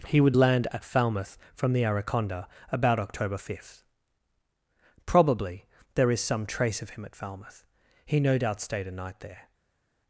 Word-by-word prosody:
He 150 Hz, -2 st, +5 dB
would 140 Hz, -3 st, +5 dB
land 130 Hz, -2 st, +5 dB
at -, -, -8 dB
Falmouth 115 Hz, -6 st, -1 dB, 0.2 s
from 130 Hz, -1 st, -1 dB
the 125 Hz, -1 st, +2 dB
Araconda 105 Hz, -3 st, -2 dB, 0.3 s
about 120 Hz, -3 st, +2 dB
October 100 Hz, 0 st, -5 dB
fifth. 100 Hz, -, -12 dB, 1.2 s
Probably 105 Hz, -, +3 dB, 0.3 s
there 125 Hz, -2 st, +4 dB
is 120 Hz, -4 st, +1 dB
some 110 Hz, +2 st, -2 dB
trace 115 Hz, -1 st, -2 dB
of 110 Hz, -, -11 dB
him 110 Hz, -, -13 dB
at -, -, -17 dB
Falmouth. 95 Hz, -1 st, -13 dB, 0.4 s
He 150 Hz, -1 st, +1 dB
no 135 Hz, -2 st, +3 dB
doubt 105 Hz, -4 st, -2 dB
stayed 105 Hz, -3 st, -5 dB
a 95 Hz, -, -10 dB
night 95 Hz, 0 st, -11 dB
there. -, -, -17 dB
115 Hz, 160 wpm, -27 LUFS, 100-130 Hz, 1.2 s, He